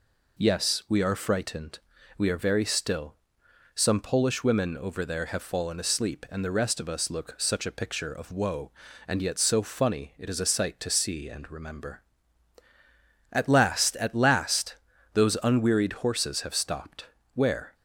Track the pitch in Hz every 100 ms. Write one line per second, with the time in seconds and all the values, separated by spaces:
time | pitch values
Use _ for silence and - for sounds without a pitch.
0 | _ _ _ _ 104 90 - - - 104
1 | 92 98 - 95 - 80 78 - _ _
2 | - - 98 87 101 104 107 - - 87
3 | 73 _ _ _ _ _ _ - - 104
4 | - 131 131 - 127 110 90 76 95 87
5 | 82 82 82 90 - 92 85 85 - -
6 | 110 - - 98 95 98 120 - 82 80
7 | - 85 - - - 104 92 - - -
8 | 80 - 82 90 101 76 69 - - -
9 | - 98 92 - - 113 104 - 127 80
10 | 69 - 90 90 92 - 90 - - -
11 | - 80 71 73 71 80 78 78 71 67
12 | _ _ _ _ _ - _ _ _ _
13 | _ _ _ 120 131 139 104 - - -
14 | 113 117 131 120 - - - - _ _
15 | _ 104 107 - 120 123 113 107 104 -
16 | 120 117 87 76 - - - 71 - -
17 | - _ _ 123 131 62 - _